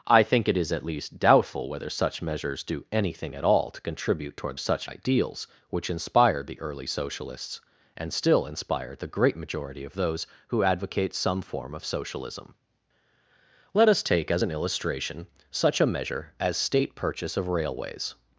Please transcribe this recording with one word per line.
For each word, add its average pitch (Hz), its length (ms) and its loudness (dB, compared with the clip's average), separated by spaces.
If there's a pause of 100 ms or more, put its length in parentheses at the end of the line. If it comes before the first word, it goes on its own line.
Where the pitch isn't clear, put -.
I 113 160 10
think 117 240 4
it 90 100 4
is 85 140 0
at 80 140 -2
least 78 340 -6
doubtful 98 500 6
whether 73 200 -6
such - 340 -2
measures 76 400 -4
do 73 280 -4
anything 85 440 -2
at 69 80 -6
all 95 280 4
to - 100 -16
contribute 78 540 -4
toward 67 220 -6
such - 340 -2
ideals - 640 -2 (220)
which 87 200 -4
inspired 85 580 2
the 69 120 -10
early 69 260 -8
socialists - 760 -8 (340)
and 82 180 -6
still 120 320 2
inspire 69 500 -6
the 85 120 -8
great 110 280 2
majority 69 480 -8
of 69 100 -10
those 85 340 -2 (200)
who 110 160 2
advocate 95 500 0
some 95 280 -2
form 67 320 -8
of 80 120 -10
socialism. - 680 -8 (1200)
Let 220 160 8
us - 140 4
take 85 280 2
as 87 120 2
an 98 100 0
illustration 78 760 -4 (240)
such - 300 2
a 151 60 6
measure 73 520 -4
as 92 180 0
state - 380 0
purchase 82 420 -4
of 90 120 -2
railways. 64 680 -4 (240)